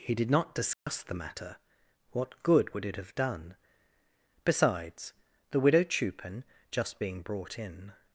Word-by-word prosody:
He 120 - -1
did 115 +2 0
not 155 +3 +3
discuss - - -2
the - - -8
matter - - -9 0.5
what 125 +1 -5
good 170 -9 +5
would 105 0 -5
it 100 - -5
have 100 0 -10
done? 95 -10 -3 0.9
Besides, 85 -2 +2 0.4
the 140 - +3
Widow 150 +6 +7
Chupin 100 - -3 0.3
just - - -3
being 95 -3 -5
brought 95 +1 -7
in. 100 -1 -11
105 Hz, 145 wpm, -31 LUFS, 95-130 Hz, 0.9 s, Widow